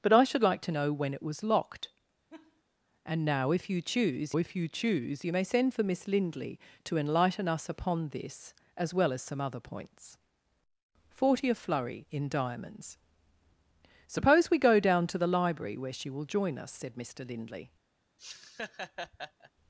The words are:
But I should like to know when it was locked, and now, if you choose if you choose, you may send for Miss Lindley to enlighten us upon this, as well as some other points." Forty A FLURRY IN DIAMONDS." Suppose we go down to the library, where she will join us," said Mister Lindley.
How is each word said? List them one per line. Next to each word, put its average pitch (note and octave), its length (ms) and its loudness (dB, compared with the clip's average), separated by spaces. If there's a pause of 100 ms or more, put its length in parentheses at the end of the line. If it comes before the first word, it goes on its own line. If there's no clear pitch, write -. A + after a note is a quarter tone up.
But G#3 100 8
I A#3 100 10
should C4 180 2
like G3 200 4
to - 100 -4
know D3 200 2
when C#3+ 220 0
it - 80 -8
was D3+ 220 -6
locked, - 460 0 (1160)
and D#3+ 180 -2
now, C#3 280 2
if - 180 -2
you F3+ 100 -2
choose D3+ 560 -2
if E3+ 200 -2
you E3+ 100 -2
choose, D#3 580 -2
you E3+ 100 -4
may F#3 120 0
send B3 300 2
for A3 100 0
Miss F#3+ 240 -2
Lindley F3 500 -2 (240)
to - 140 -4
enlighten E3+ 500 2
us E3 220 -2
upon E3 400 -4
this, - 440 -12 (240)
as E3+ 160 -4
well F3 200 2
as B2+ 100 -6
some C#3 180 -6
other B2+ 200 -4
points." - 580 -16 (920)
Forty C4+ 400 2
A A#3+ 60 2
FLURRY C3+ 560 -4
IN C#3+ 180 -4
DIAMONDS." B2 720 -4 (1080)
Suppose D#4+ 420 4
we E4 80 4
go A#3 220 6
down F3+ 260 4
to E3+ 120 -4
the F3 100 2
library, F3 480 0
where C3 160 -8
she - 180 -10
will C#3 140 -8
join F3+ 340 -2
us," - 140 -12
said B2 240 -12
Mister A#2+ 280 -12
Lindley. A2+ 460 -10 (2000)